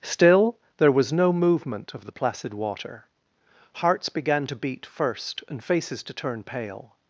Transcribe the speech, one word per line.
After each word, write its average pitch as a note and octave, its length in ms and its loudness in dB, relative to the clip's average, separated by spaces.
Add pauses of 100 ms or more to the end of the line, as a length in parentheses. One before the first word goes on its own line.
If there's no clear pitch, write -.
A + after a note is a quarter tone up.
Still F#3+ 520 6 (220)
there D3 160 6
was B2+ 180 4
no F3+ 220 4
movement E3+ 600 0
of G2 120 -14
the G#2 80 -14
placid A2+ 400 -4
water. G#2 520 -8 (720)
Hearts - 340 0
began D3 360 0
to C3 100 -8
beat C3 300 -8
first, - 640 -6
and B2 140 -10
faces D#3 440 -4
to - 100 -14
turn A#2 300 -8
pale. A2+ 520 -12 (140)